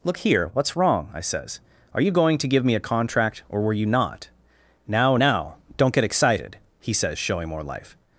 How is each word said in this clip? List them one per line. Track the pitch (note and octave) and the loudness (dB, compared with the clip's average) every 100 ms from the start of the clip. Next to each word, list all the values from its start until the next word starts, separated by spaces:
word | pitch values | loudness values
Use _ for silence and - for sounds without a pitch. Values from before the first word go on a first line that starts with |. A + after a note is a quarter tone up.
"Look | E3+ F3+ | -4 -2
here, | A3+ A2 E2 | 2 2 2
what's | A#2+ D3 | -2 -2
wrong?" | E3+ F#3 G2+ D2 | 0 2 2 -2
I | D#2+ | -10
says. | - D#2 A#1 - _ _ _ | -8 -8 -8 -18 _ _ _
"Are | - | -2
you | F3 | 0
going | F3 D#3+ D3+ | 2 2 2
to | C3+ | 0
give | C3+ | 2
me | B2 | 2
a | A2 | 0
contract | - A#2 A#2 B2 A2 - - | 0 -2 0 0 0 -4 -8
or | G#2 | -2
were | G#2+ | -2
you | G#2+ | 0
not?" | G#2+ B2 F#2+ - - _ _ _ _ _ - | 0 0 0 -6 -20 _ _ _ _ _ -4
"Now, | G#2+ C3 B2 | 0 2 4
now, | C#3 G2+ D2 - _ - | 2 2 -4 -14 _ 0
don't | C3 | 2
get | C3+ | 2
excited!" | A2 - C3+ G2+ A1 - _ _ | 0 2 2 2 -4 -16 _ _
he | - | -6
says, | G#2+ E2+ D2+ | -2 -4 -4
showing | - F2+ E2 | -4 -4 -4
more | D#2 | -8
life. | C#2+ B1+ - - _ | -8 -12 -14 -20 _